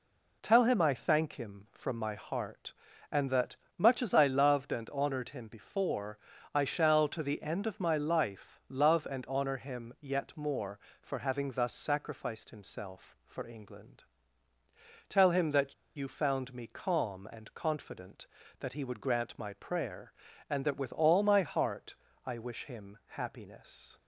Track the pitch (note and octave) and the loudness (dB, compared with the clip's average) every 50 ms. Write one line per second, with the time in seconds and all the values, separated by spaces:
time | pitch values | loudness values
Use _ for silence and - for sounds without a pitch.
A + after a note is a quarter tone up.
0 | _ _ _ _ _ _ _ _ - - A3 B3 A#3 A#3 B3+ G3 E3+ D3 C3 - | _ _ _ _ _ _ _ _ 4 6 8 8 8 6 4 4 4 2 2 0
1 | - - D#3 D#3 D#3+ - - - A#2+ G2+ G2+ G2+ G2+ _ _ - - C#3 A#2+ A#2 | 2 4 4 4 4 0 -4 -8 -8 -8 -8 -14 -18 _ _ -6 -4 -4 -2 -2
2 | A2 G#2+ G#2 G2+ - - C#3 B2+ G#2+ G2+ - _ _ - _ _ - - - - | -2 -4 -4 -6 -6 -4 -4 -2 -2 -4 -8 _ _ -16 _ _ -20 -20 -20 -20
3 | - _ - D3 C#3 C3+ C3 B2+ B2 - - _ _ _ _ - F3 A#3 B3 - | -12 _ -2 -2 0 2 2 2 0 0 -6 _ _ _ _ 4 4 4 4 4
4 | B3+ F#3 - E3 D3 C#3 C3 C3+ C#3+ D3 D3 C#3 C3+ - C#3 A#2 A2+ - - C#3 | -2 4 6 6 6 6 4 4 4 4 4 2 0 -4 -4 -4 -4 -6 -2 0
5 | C#3+ C#3+ C3+ C3 A#2+ - - C3 A2+ G#2+ - A2 - - - G3 G3 E3+ C3 G#2 | 0 0 0 -2 -4 -6 -8 -10 -10 -10 -12 -16 -16 -6 -2 -2 0 0 0 -2
6 | G2+ G#2 G#2+ _ - - - - - - - D3 C#3+ C3 - - E3 D#3 D#3 D#3 | -2 -6 -8 _ -18 -20 -20 -20 -20 -2 0 0 0 0 2 2 4 6 6 6
7 | D3+ D3 - E3+ C#3+ C#3+ C#3 - - D3 E3 F#3+ G3+ A3+ F#3+ - F#3 E3+ D#3+ D3+ | 4 2 0 -4 -2 -2 -4 -4 -2 -4 -4 -2 -2 -4 -4 -2 0 0 0 0
8 | D3 D#3 E3+ E3 C3 G#2 G2 - - - - _ _ _ C3+ C3 C#3+ D3+ E3 D#3+ | 0 2 2 2 2 0 -4 -10 -16 -20 -20 _ _ _ 0 4 6 6 6 4
9 | - - C#3 C3 B2 C3 C3+ C3+ C#3 C3+ C3+ B2 - C#3+ B2+ B2 A#2 A#2 A#2+ _ | 2 -2 -6 -6 -6 -2 -2 -2 0 -2 -4 -6 -6 -8 -8 -8 -8 -10 -14 _
10 | - C3+ C3+ C3+ C3 - - D3+ D3 D3+ C#3+ A#2+ G#2 F#2+ G#2+ _ - - - _ | -6 -2 -2 -2 -2 -6 -10 -6 -4 -2 -2 -2 -2 -4 -6 _ -16 -20 -20 _
11 | _ - C#3 A#2+ G#2 C3+ B2+ C#3+ C#3+ C#3 A#2+ B2+ A#2+ A#2+ - - - - D3 D3 | _ -6 -6 -2 -2 -2 -2 0 -2 -2 0 -2 -2 -2 -2 -6 -2 -2 -2 -2
12 | - - C#3+ - - B2+ A2+ - - - - G#2+ G2 - - B2 G#2 F#2+ F#2 - | -2 -8 -10 -6 -6 -6 -6 -6 -12 -14 -14 -14 -12 -10 -8 -8 -8 -8 -10 -14
13 | - - _ _ _ _ - - B2 A2+ A#2 A2 G#2+ - G#2 G2+ G#2 A2+ A#2+ - | -18 -20 _ _ _ _ -10 -8 -8 -8 -10 -14 -14 -14 -14 -16 -16 -18 -20 -20
14 | - _ _ _ _ _ _ _ _ _ _ _ _ _ _ _ - - - - | -20 _ _ _ _ _ _ _ _ _ _ _ _ _ _ _ -20 -20 -20 -20
15 | _ _ - G3 F#3+ F3+ E3+ F3+ E3+ D#3 C#3 C#3+ C#3+ C#3 - _ _ _ _ C#3+ | _ _ 4 6 6 6 6 4 2 4 4 2 2 2 -6 _ _ _ _ -8
16 | C#3 C3+ - - D#3+ C#3 C3+ C3+ C3 B2 B2 B2 A#2+ A2 _ - - F#3+ F3+ D#3+ | -6 -6 -4 -2 0 0 0 0 -2 -6 -8 -10 -10 -10 _ -8 -2 0 0 0
17 | B2 G#2 F#2+ F#2 G2 G#2 A#2+ A2+ A2 - _ - - D#3+ D#3 D3 - - - - | 0 -2 -4 -10 -12 -12 -12 -12 -14 -16 _ -4 -2 -2 -2 -2 -6 -12 -12 -12
18 | F#2 F#2+ - - - _ _ - - - - _ - B2+ - D3+ C#3 A#2+ B2 G#2+ | -12 -14 -14 -18 -20 _ _ -20 -20 -20 -12 _ -8 -6 -4 -4 -4 -4 -6 -4
19 | - C3+ A#2+ A#2+ A#2+ - - - A2+ G#2 G2+ _ - - F3 F3 C#3 G#2 F2+ G2 | 0 0 2 2 0 -4 -6 -8 -8 -8 -8 _ -8 -4 -2 -2 -2 -4 -6 -8
20 | A2 - _ - - - - - - _ D3 C#3 C3+ D3 C3+ C3+ C3+ A#2+ - - | -12 -16 _ -20 -20 -20 -20 -20 -8 _ -4 0 0 0 0 0 -4 -4 0 2
21 | D#3+ D#3 E3+ G3 G#3 G#3 G3+ G3+ F3 - - E3+ C#3 A#2 G2+ - _ - - _ | 4 6 6 6 4 4 4 4 4 2 0 0 0 0 0 -6 _ -16 -18 _
22 | _ _ _ _ _ C3 B2 A#2 A2 B2 A#2 - - - B2+ A2 G2+ G2 G2+ G2+ | _ _ _ _ _ -8 -6 -6 -6 -8 -8 -8 -10 -10 -10 -10 -10 -14 -16 -18
23 | _ _ - - B2+ A#2 - A#2+ G#2 F#2 G#2 - - - - - - - - _ | _ _ -6 -6 -6 -6 -6 -10 -14 -14 -16 -18 -18 -18 -16 -16 -14 -16 -18 _
24 | _ | _